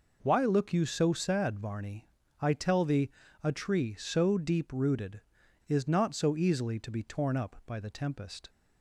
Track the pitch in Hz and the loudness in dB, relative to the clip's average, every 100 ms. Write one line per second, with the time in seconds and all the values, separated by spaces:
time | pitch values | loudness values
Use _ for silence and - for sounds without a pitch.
0 | _ _ 131 202 254 196 202 175 160 - | _ _ 2 2 4 2 2 0 0 2
1 | 165 165 - 196 151 104 104 101 101 104 | 2 2 0 0 -2 -4 -6 -6 -8 -12
2 | _ _ _ _ 147 147 - 185 160 143 | _ _ _ _ 0 0 2 2 4 2
3 | 139 - - - 156 143 - 190 113 107 | 0 -6 -20 -4 -4 -4 0 0 0 -4
4 | - 165 180 202 156 170 151 131 139 131 | -2 2 2 2 0 0 -2 0 0 0
5 | 98 107 _ _ _ _ - 147 139 170 | -4 -12 _ _ _ _ -2 0 2 2
6 | 214 - 156 156 180 143 117 113 117 113 | 2 0 0 2 2 2 0 -4 -4 -8
7 | - - 143 131 107 - - 113 104 - | -6 -2 0 0 -4 -10 -10 -8 -8 -6
8 | 143 139 98 - - _ _ _ | -6 -6 -12 -14 -18 _ _ _